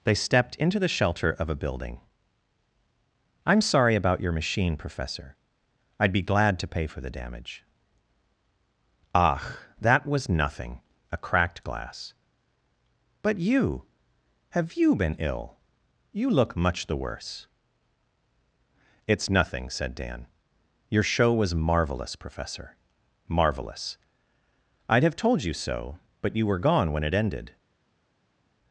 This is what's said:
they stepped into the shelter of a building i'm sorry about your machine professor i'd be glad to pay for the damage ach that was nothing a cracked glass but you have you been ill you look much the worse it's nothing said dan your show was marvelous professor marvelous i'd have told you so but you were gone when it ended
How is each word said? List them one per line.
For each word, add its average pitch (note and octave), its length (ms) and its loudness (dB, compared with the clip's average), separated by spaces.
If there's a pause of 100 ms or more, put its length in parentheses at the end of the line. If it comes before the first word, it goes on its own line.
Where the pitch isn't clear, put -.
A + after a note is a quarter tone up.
they G#2+ 120 2
stepped - 400 0
into F3+ 240 0
the F#3 80 0
shelter F2 420 0
of D#2 200 -4
a D#2 60 0
building B1+ 440 -6 (1500)
i'm G3+ 160 6
sorry B2 340 4
about F#2 240 2
your F2 120 0
machine E2 440 0
professor C#2 600 -10 (640)
i'd G#2 120 4
be F#2+ 120 2
glad G2+ 360 4
to - 80 -6
pay D#2+ 200 -4
for D2+ 140 -10
the B1+ 100 -8
damage A#1+ 520 -12 (1500)
ach E2 280 4 (380)
that B2+ 280 4
was C#3+ 200 -2
nothing C#2+ 540 -2 (300)
a - 60 -8
cracked - 460 0
glass - 500 -12 (1080)
but G#3 160 0
you E3+ 460 0 (680)
have E3+ 240 -2
you D#4+ 200 4
been D#2+ 240 0
ill A#1+ 400 -4 (540)
you B3 180 -2
look C3 240 2
much F2 320 0
the D#2+ 100 -2
worse - 500 -10 (1600)
it's G#2+ 220 0
nothing C#2+ 400 0
said C2 260 -6
dan A#1+ 320 -10 (640)
your G#2+ 140 2
show A#2+ 300 2
was G#2 200 2
marvelous D#2+ 640 0
professor - 600 -14 (500)
marvelous D2 720 -2 (880)
i'd A#2+ 140 4
have D#3+ 140 2
told A3+ 260 2
you E2+ 100 -2
so B1 460 -6 (220)
but G2+ 140 -4
you A2 120 0
were G2 120 0
gone G2+ 340 2
when D2+ 100 0
it D2+ 100 0
ended E2 400 -2 (1160)